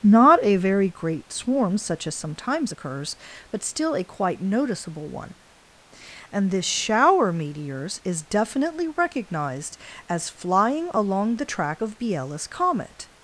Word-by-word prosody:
Not 240 +11 +10
a 205 -1 +5
very 195 +1 +3
great 165 -3 -6
swarm, 245 -6 0
such 170 -6 -4
as 155 - -4
sometimes 245 - -3
occurs, 140 +1 -7 0.3
but - - -6
still 315 -1 -1
a 185 - -1
quite 185 -1 -3
noticeable 190 - -3
one; - - -12 1.0
and 200 -2 0
this 190 -2 0
shower 225 - +5
meteors 150 0 -6
is 180 -4 -2
definitely 275 - -1
recognized 190 - -3 0.3
as 170 -1 -2
flying 220 - +1
along 205 +2 +1
the 290 - -4
track 155 - -4
of 220 -1 -5
Biela's 155 - -4
comet. 360 0 -2
195 Hz, 135 wpm, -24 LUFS, 165-245 Hz, 1.0 s, Not